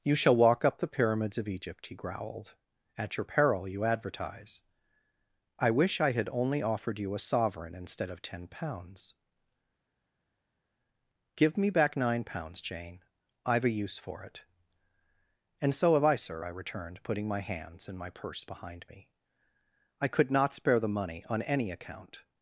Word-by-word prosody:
"You 145 0 +3
shall 145 -4 +7
walk 120 +3 +6
up 140 - +3
the 175 - -1
pyramids 110 -6 +1
of 110 -2 -3
Egypt!" 95 -2 -8
he - - -13
growled. - - -9 0.4
"At - - -3
your - - -1
peril 100 -11 +3
you 100 +3 -4
advertise! 115 0 -3 1.0
I - - +4
wish 155 +10 +4
I 150 -3 +5
had 115 -4 -1
only 130 +4 0
offered 110 0 -2
you 100 -1 -4
a 105 - -2
sovereign 95 - +1
instead 90 -1 -4
of - - -12
ten 85 0 -10
pounds. 95 - -4 2.2
Give 155 +3 +4
me 200 0 +3
back 155 -6 +4
nine 120 -4 0
pounds, 85 +1 -8
Jane; 85 0 -9 0.4
I've 120 0 +2
a - - +6
use 105 -3 -2
for - - -11
it." - - -14 1.2
"And 140 -1 +3
so 165 +4 +6
have 150 -1 +5
I, 150 -2 +6
sir," 80 -6 -1
I 90 - -6
returned, 90 0 -9
putting 105 -1 -4
my 100 -1 -2
hands 90 -3 -6
and 95 -2 -10
my 90 0 -8
purse - - -6
behind 85 0 -13
me. - - -22 0.9
"I - - +2
could 130 - +2
not 140 +1 +3
spare 120 - +4
the 110 -1 -2
money 100 -5 -4
on 110 -1 -1
any 130 -10 -1
account." - - -14
110 Hz, 170 wpm, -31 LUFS, 95-135 Hz, 2.2 s, shall